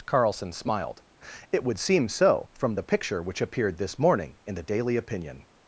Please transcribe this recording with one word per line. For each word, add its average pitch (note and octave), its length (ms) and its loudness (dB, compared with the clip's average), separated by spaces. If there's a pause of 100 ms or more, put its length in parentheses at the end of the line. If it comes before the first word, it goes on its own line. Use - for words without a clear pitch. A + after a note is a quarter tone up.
Carlson G#2+ 480 2
smiled. F#2 520 -4 (480)
"It F#3 120 0
would A#2+ 140 0
seem D#3+ 320 2
so - 460 4
from A2+ 220 0
the G2 80 -4
picture G#2+ 380 -2
which F2+ 200 -4
appeared G#2 380 -2
this F#2+ 200 -4
morning A#2+ 460 2
in G2+ 100 -6
the E2+ 80 -10
Daily A#2 320 0
Opinion." E2 500 -6 (220)